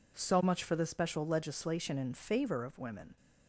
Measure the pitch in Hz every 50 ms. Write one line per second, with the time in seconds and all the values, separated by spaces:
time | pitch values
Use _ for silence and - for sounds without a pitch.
0 | _ _ _ - - - 190 180 185 185 180 - - - 170 160 165 160 - -
1 | 175 165 - 160 151 160 160 160 151 151 139 - - 165 165 - - - 151 135
2 | 131 127 123 - - - 214 254 285 233 165 120 120 135 - - 131 117 107 92
3 | 80 80 - _ - - _ _ -